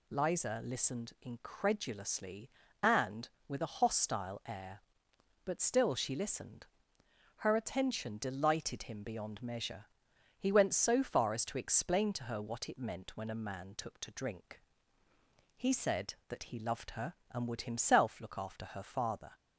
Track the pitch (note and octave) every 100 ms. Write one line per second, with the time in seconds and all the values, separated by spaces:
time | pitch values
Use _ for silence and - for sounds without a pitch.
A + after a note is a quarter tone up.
0 | _ B2+ D3+ F3 A2+ A2+ A#2 B2+ - B2
1 | A#2 - B2+ A#2+ - - G3+ G#3+ - G2+
2 | G2+ - F#2+ G2 A#2 - - _ G#3 G#3+
3 | G#2+ G#2+ A#2+ _ - C#3 - - A#3+ -
4 | - G#2 F#2 G2 - G2+ F#2 G2 _ _
5 | _ _ _ _ - F3 - B3+ A3+ B2+
6 | - C3+ G#3 - G2 G#2+ - _ _ _
7 | _ _ _ _ G#3+ A3 - C4+ C4+ -
8 | A#2 G#2+ C3 C3+ D3+ D#3+ - A#2 - G#2+
9 | G#2 A2 G#2+ G#2 A#2+ A#2 - F#2 - _
10 | _ _ _ _ F#3+ G3+ G3 F3+ - B3
11 | C4 C3+ A2 A2+ - C3+ - - - F3+
12 | G#3+ G3 A#2+ A2 G#2+ A#2 - - A#2+ F2+
13 | F#2 - A2 A2+ G#2+ F#2 F#2+ G2 - _
14 | - - C3 F2+ _ - _ _ _ _
15 | _ _ _ _ _ _ B3+ C4 - F#2+
16 | G2+ - _ - - A#2 A2 A#2 - -
17 | B2+ - _ B2 A#2+ A#2 - A#2 - A#3+
18 | A#2+ - A2 - F#2+ - G2 G2 - -
19 | A#2 G2+ - - _